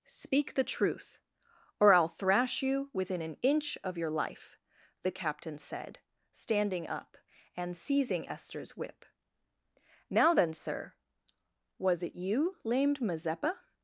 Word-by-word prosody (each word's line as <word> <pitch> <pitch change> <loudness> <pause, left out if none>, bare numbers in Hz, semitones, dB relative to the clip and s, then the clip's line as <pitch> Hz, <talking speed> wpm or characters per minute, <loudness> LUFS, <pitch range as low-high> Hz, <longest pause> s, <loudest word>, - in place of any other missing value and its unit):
"Speak 290 - -1
the 265 - +4
truth, - - -2 0.6
or 210 -1 +10
I'll 175 -3 +7
thrash 195 +8 +2
you 275 +1 0
within 185 -2 -2
an 160 -1 -7
inch 290 +3 +2
of 185 -2 -4
your 165 -1 -1
life," 155 0 -4 0.4
the 185 - 0
Captain 155 -3 -4
said, - - -7 0.3
standing 205 -6 0
up, - - -7 0.4
and 175 0 -5
seizing 280 - +1
Esther's - - -6
whip: - - -9 1.0
"Now 335 - +6
then, 160 - +4
sir 160 - -2 0.9
was 180 -2 +1
it - - -5
you 250 - -1
lamed 270 +5 +2
Mazeppa?" 175 - -1
190 Hz, 130 wpm, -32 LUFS, 170-270 Hz, 1.0 s, or